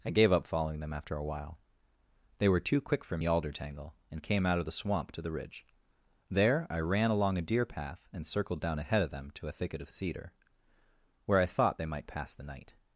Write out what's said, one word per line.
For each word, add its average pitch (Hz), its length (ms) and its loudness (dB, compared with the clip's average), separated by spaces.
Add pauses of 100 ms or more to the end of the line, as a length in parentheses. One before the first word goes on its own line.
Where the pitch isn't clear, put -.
I - 60 -2
gave 101 220 6
up 85 160 4
following 78 320 -2
them 76 140 -6
after 76 220 -6
a 73 80 -4
while 76 360 -6 (800)
they 101 100 6
were 90 100 6
too 143 220 2
quick - 220 -2
for 82 160 -4
the 80 100 0
alder 80 240 2
tangle 73 420 -10 (160)
and 80 120 -10
came 98 240 0
out 90 120 4
of 85 60 0
the 78 80 -4
swamp 98 400 -2
to - 80 -10
the 82 100 -6
ridge. 73 360 -8 (640)
There 117 400 4
I 82 100 -2
ran 98 300 2
along 101 260 2
a 87 60 0
deer 113 240 0
path 73 480 -10
and 87 120 -6
circled 90 360 -2
down 82 160 -2
ahead 101 240 2
of 76 80 0
them 71 240 -10
to - 140 -10
a 73 40 -6
thicket 82 300 -6
of 71 80 -12
cedar, - 420 -4 (920)
where 101 120 6
I 92 60 6
thought 104 320 2
they 82 80 -4
might 78 220 -4
pass - 280 -8
the - 100 -12
night. 69 320 -14 (200)